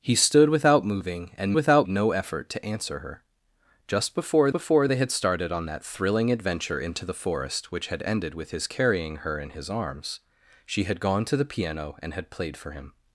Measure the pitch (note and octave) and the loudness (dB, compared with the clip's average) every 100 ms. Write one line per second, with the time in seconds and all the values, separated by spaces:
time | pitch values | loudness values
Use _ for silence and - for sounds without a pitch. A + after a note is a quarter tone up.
0 | - A#2 - D3 D3+ D#3 D3 D3 G#2 G2+ | 2 2 6 8 8 6 6 4 4 -2
1 | F2+ F2 F2 - F#2+ G2+ D3 D3 G#2 G2 | -4 -8 -10 -4 0 2 6 6 6 2
2 | G#2+ F#2+ - D2+ - - G#2 G#2+ - C#2+ | 2 0 -2 -8 -6 -8 -6 -6 -6 -8
3 | C#2+ C#2+ _ _ _ _ _ _ - G#2 | -10 -14 _ _ _ _ _ _ -2 -2
4 | - - - D#3+ C#3 C3 - D#3 C#3 B2+ | 0 -4 2 4 6 2 4 4 6 2
5 | B2+ - F#2+ F2 F2 F2 D#2+ D2+ - - | 0 0 0 0 -2 -4 -4 -8 -10 -2
6 | F#2+ G#2+ A#2 A#2 F#2 E2+ - D2 E2 E2 | 0 2 2 0 0 -4 -4 -4 -4 -6
7 | F2+ F2 F#2 D#2 C#2 - - F2 - F2 | -6 -4 -2 -2 -4 -6 -6 -8 -6 -6
8 | F#2+ G#2+ E2 D#2 D#2 E2 - - B2+ F#2+ | -2 -2 -4 -8 -8 -6 -6 0 0 2
9 | D#2+ D#2 D#2+ D2+ D2 D#2 E2 A2 E2 C2+ | -2 -6 -6 -6 -8 -10 -6 -4 -4 -8
10 | - - _ _ _ - - - G2 F#2 | -10 -12 _ _ _ -20 -6 -4 -2 0
11 | G2 G2 A2+ C#3 C#3 - E2+ D#2 D2+ - | 0 0 0 -2 -2 -2 -4 -4 -8 -8
12 | E2 E2+ E2 - E2+ C#2 D2 C#2+ C#2 _ | -8 -8 -10 -8 -6 -6 -12 -12 -14 _
13 | _ | _